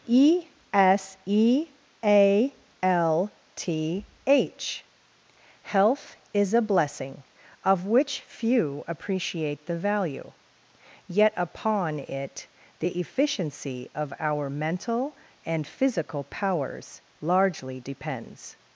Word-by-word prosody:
E 300 Hz, +8 st, +6 dB, 0.3 s
s 190 Hz, 0 st, +4 dB
e 230 Hz, -, +4 dB, 0.3 s
A 205 Hz, +5 st, +6 dB, 0.3 s
L 175 Hz, +1 st, +3 dB, 0.2 s
T 170 Hz, +3 st, -3 dB, 0.2 s
H 280 Hz, +1 st, +2 dB, 0.8 s
Health 215 Hz, +7 st, +1 dB, 0.2 s
is 205 Hz, 0 st, +2 dB
a 235 Hz, -, +6 dB
blessing 150 Hz, -, -1 dB, 0.4 s
of 190 Hz, -1 st, +3 dB
which 270 Hz, +6 st, +2 dB
few 225 Hz, -, 0 dB
appreciate 165 Hz, -4 st, -4 dB
the 170 Hz, -1 st, -2 dB
value; 195 Hz, -5 st, -2 dB, 0.8 s
yet 210 Hz, +4 st, +4 dB
upon 180 Hz, -3 st, -1 dB
it 135 Hz, 0 st, -7 dB, 0.3 s
the 175 Hz, +2 st, -2 dB
efficiency 175 Hz, -, -2 dB
of 150 Hz, -1 st, -4 dB
our 150 Hz, -2 st, -1 dB
mental 185 Hz, -, -2 dB, 0.3 s
and 160 Hz, -2 st, -2 dB
physical 165 Hz, -, -1 dB
powers 170 Hz, -1 st, -4 dB, 0.2 s
largely 170 Hz, -6 st, +1 dB
depends. 135 Hz, 0 st, -9 dB
185 Hz, 95 wpm, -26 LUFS, 155-215 Hz, 0.8 s, E